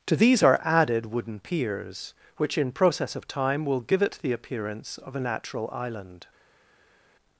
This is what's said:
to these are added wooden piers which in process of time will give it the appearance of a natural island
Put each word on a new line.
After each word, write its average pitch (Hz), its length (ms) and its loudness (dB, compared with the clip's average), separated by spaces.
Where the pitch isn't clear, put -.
to 170 80 4
these 233 260 6
are 135 220 6
added 151 420 2
wooden 110 340 -4
piers 98 760 -4
which 147 200 -2
in 131 140 0
process 156 440 2
of 120 120 -8
time 139 380 -2
will 135 160 0
give 180 200 0
it - 200 0
the 131 120 0
appearance 110 640 -6
of - 180 -14
a 139 60 -4
natural 117 500 -6
island 110 540 -10